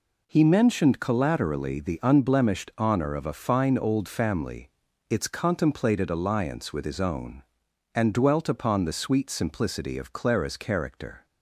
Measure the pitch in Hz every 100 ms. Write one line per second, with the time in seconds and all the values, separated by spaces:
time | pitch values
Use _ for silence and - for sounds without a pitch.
0 | _ _ _ 156 156 185 240 - 147 120
1 | - 120 139 165 85 71 69 69 76 82
2 | 120 143 131 135 117 92 - - 110 101
3 | 73 73 71 - - 123 135 127 110 110
4 | 92 - 110 107 64 60 62 _ _ _
5 | _ 110 - - 170 175 160 - 117 101
6 | 90 85 92 107 78 62 - 73 76 73
7 | 92 69 62 69 _ _ _ _ _ -
8 | 113 110 139 151 160 127 117 101 82 -
9 | - 135 - - 82 - 80 - 69 65
10 | 67 - 123 113 71 - - 98 69 _
11 | 60 - _ _